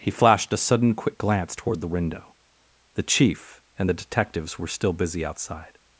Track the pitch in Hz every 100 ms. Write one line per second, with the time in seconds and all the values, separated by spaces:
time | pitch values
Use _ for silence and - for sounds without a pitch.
0 | - - 117 107 - - - 120 120 110
1 | - - 101 104 85 - - 85 85 87
2 | 82 85 - _ _ _ _ _ _ -
3 | - - 123 - - - _ - 95 87
4 | - - 104 - 80 - 85 - 104 82
5 | 87 85 78 78 - 82 85 _ _